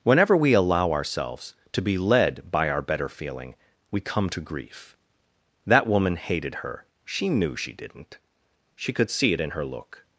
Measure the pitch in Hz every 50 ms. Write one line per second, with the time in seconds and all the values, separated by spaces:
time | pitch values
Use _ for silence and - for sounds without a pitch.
0 | _ 113 127 160 196 202 202 165 151 143 120 101 90 90 87 87 90 85 78 76
1 | 71 - - - 67 60 60 - - - _ _ _ _ - - 92 101 98 92
2 | 92 101 117 127 101 73 67 - - 85 - 78 78 76 71 73 69 - 78 73
3 | 69 65 - - 73 71 65 64 64 64 62 _ _ _ _ _ _ _ - 101
4 | - - - - 98 87 - 87 78 - 78 71 57 - - - - - _ _
5 | _ _ _ _ _ _ _ _ _ _ _ _ _ 98 113 131 - 113 101 101
6 | 95 92 87 85 - - 90 82 73 69 - - - 64 60 - _ _ _ _
7 | _ - - - - 196 165 110 87 76 60 - - 62 52 - 55 - - 58
8 | - _ - - _ _ _ _ _ _ _ _ _ _ _ - - - 123 -
9 | 117 - - - 143 113 87 78 82 73 69 80 71 67 64 58 - _ - -
10 | _ _ _